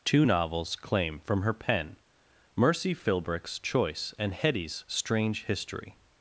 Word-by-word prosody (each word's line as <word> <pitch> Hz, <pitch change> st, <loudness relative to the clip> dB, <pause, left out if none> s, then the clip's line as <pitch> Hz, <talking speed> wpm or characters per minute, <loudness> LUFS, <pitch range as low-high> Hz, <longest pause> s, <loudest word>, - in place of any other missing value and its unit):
Two 145 Hz, +2 st, +6 dB
novels 85 Hz, -, +2 dB
claim 85 Hz, -8 st, -1 dB
from 100 Hz, -4 st, 0 dB
her 115 Hz, +3 st, +2 dB
pen, -, -, -1 dB, 0.6 s
Mercy 170 Hz, +2 st, +4 dB
Philbrick's 85 Hz, -, -2 dB
Choice -, -, -1 dB
and 105 Hz, -2 st, -1 dB
Hetty's 95 Hz, -, -1 dB
Strange 110 Hz, -1 st, 0 dB
History. -, -, -5 dB
105 Hz, 125 wpm, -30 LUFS, 85-115 Hz, 0.6 s, Two